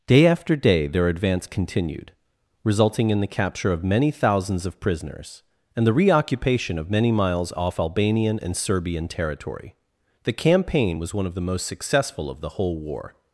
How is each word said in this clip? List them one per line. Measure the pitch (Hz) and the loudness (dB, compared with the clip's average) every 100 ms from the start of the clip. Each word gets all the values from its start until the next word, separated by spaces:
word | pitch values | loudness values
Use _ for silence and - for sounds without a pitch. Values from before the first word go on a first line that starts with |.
| - | 6
Day | 131 | 6
after | 165 170 - | 6 4 0
day | 151 120 85 73 | 2 4 4 2
their | 87 87 | 2 2
advance | 85 98 90 - | 2 0 0 -4
continued, | - 87 - 82 71 - _ _ _ _ _ | -4 -2 -2 -4 -6 -14 _ _ _ _ _
resulting | 113 104 110 - 113 | -2 4 2 4 0
in | 104 | 2
the | 101 | 0
capture | - 110 - 104 | -2 -2 -2 -2
of | 85 | 0
many | 92 104 151 | 2 2 2
thousands | - 117 101 95 92 | 2 0 2 0 -4
of | 87 - | -4 -4
prisoners | 104 82 78 - 78 - _ _ _ | -4 -4 -6 -12 -16 -20 _ _ _
and | - 113 | 0 2
the | |
reoccupation | 117 196 156 147 127 131 123 - 82 | 4 4 4 2 -2 0 -2 -2 -6
of | 80 | -2
many | 104 117 | 0 2
miles | 107 95 90 87 | 2 2 0 -4
off | - 87 - | -4 -4 -2
Albanian | 82 98 104 110 110 107 | -2 0 0 2 0 -2
and | 87 87 | -4 -4
Serbian | - 95 87 82 82 | -2 -2 -2 -4 -6
territory. | - 80 73 - - - _ _ _ _ _ | -4 -6 -6 -10 -12 -14 _ _ _ _ _
The | - | -6
campaign | 117 160 185 - 160 104 82 | 0 4 4 2 0 0 -2
was | 82 | -4
one | 101 95 | -4 -4
of | |
the | 90 | -4
most | 90 90 - | -4 -4 -6
successful | 92 - 139 135 - 73 | -10 -2 -2 -2 -8 -8
of | 67 | -8
the | 80 | -10
whole | - 92 80 | -4 -4 -4
war. | 76 67 - _ _ | -8 -10 -12 _ _